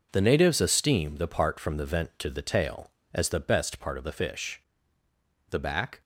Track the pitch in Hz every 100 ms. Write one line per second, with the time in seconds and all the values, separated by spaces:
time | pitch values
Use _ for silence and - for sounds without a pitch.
0 | _ 98 101 147 180 147 90 - 151 120
1 | 76 73 85 - 78 - 90 76 73 85
2 | 82 _ - 69 - 107 71 - - _
3 | _ - - 80 - 101 - - 80 67
4 | 69 - 80 - - - _ _ _ _
5 | _ _ _ _ _ 78 73 73 127 -